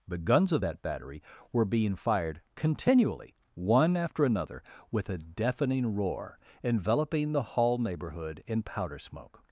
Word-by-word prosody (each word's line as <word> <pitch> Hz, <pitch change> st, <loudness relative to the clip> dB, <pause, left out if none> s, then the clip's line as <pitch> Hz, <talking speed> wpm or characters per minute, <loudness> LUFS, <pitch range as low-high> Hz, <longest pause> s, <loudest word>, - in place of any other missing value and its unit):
The 90 Hz, -1 st, -5 dB
guns 185 Hz, -, +4 dB
of 155 Hz, -, +2 dB
that -, -, -4 dB
battery 70 Hz, +4 st, -7 dB, 0.3 s
were 115 Hz, -2 st, +4 dB
being 105 Hz, -2 st, +1 dB
fired 80 Hz, -4 st, -1 dB
continually 225 Hz, -, +3 dB, 0.2 s
one 125 Hz, -, +4 dB
after 170 Hz, -3 st, +1 dB
another 115 Hz, -8 st, -1 dB, 0.3 s
with -, -, -2 dB
a 95 Hz, -, -3 dB
deafening 120 Hz, -, -1 dB
roar, 100 Hz, -3 st, -4 dB, 0.2 s
enveloping 145 Hz, -, +1 dB
the 145 Hz, -2 st, +2 dB
hall 120 Hz, +1 st, +1 dB
neighborhood 85 Hz, -8 st, -5 dB
in 110 Hz, -1 st, -1 dB
powder -, -, -6 dB
smoke. -, -, -16 dB
115 Hz, 145 wpm, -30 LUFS, 90-145 Hz, 0.3 s, guns